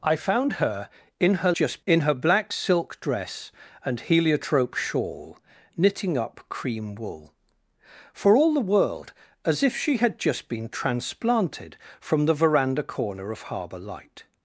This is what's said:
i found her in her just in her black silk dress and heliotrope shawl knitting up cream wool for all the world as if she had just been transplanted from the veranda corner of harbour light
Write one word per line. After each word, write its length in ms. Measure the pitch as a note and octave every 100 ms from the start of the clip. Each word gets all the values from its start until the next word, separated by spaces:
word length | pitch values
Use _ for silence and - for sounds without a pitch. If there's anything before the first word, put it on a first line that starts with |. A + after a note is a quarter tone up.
i 120 | D#3
found 380 | D#3 - A3 C#4
her 360 | F3+ C3 G2+ G2+ _ _ _
in 260 | F3 F#3+
her 60 | F3+
just 300 | F3 C#3 - -
in 140 | E3+
her 120 | D3
black 400 | C3 D#3+ G3+ G3+
silk 480 | - - F3 - -
dress 540 | D3+ A2+ F#2 - - _ - -
and 160 | - A#2+
heliotrope 760 | - E3 D#3+ D3 - C#3+ B2+
shawl 640 | - - C#3+ F#2+ D#2 D#2 - _ - _ -
knitting 400 | F#3+ G3 F#3+ C#3
up 240 | A#2 - -
cream 480 | - C3 A2 G#2+ G#2
wool 360 | A2 D#2+ D2+ _ _ _ _ _ _ - -
for 220 | - G3+
all 180 | A#3 D#4+
the 160 | D4+ F#3+
world 440 | G3+ C3+ D#2+ - _ _ _
as 180 | - D3+
if 140 | - -
she 220 | - C4
had 200 | A#3 -
just 300 | D#3+ - -
been 200 | A2+ A2+
transplanted 1080 | - C#3 B2 - - A3+ A#3+ F3 - E2 - - -
from 240 | - D3+
the 100 | D3+
veranda 480 | D3+ D#3+ D3 C3 C3+
corner 480 | - - G#2+ F#2+ G2
of 120 | A2
harbour 360 | - G#2+ F2 F2+
light 460 | G2+ D#2+ - - - _